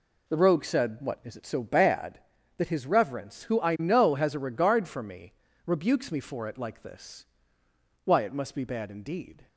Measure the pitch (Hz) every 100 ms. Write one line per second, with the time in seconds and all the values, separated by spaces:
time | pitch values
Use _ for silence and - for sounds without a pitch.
0 | _ _ _ 156 190 175 - 156 120 110
1 | 135 - 120 - - 143 113 175 185 92
2 | 87 - _ _ _ - 170 160 127 214
3 | 175 120 101 - - 220 165 165 165 240
4 | 196 139 151 139 135 117 180 233 170 139
5 | 107 90 90 _ _ _ - 165 180 269
6 | - 151 - 131 110 - 117 - - 92
7 | - - _ _ _ _ _ _ _ _
8 | - 156 104 139 135 147 127 120 101 101
9 | 107 180 - - -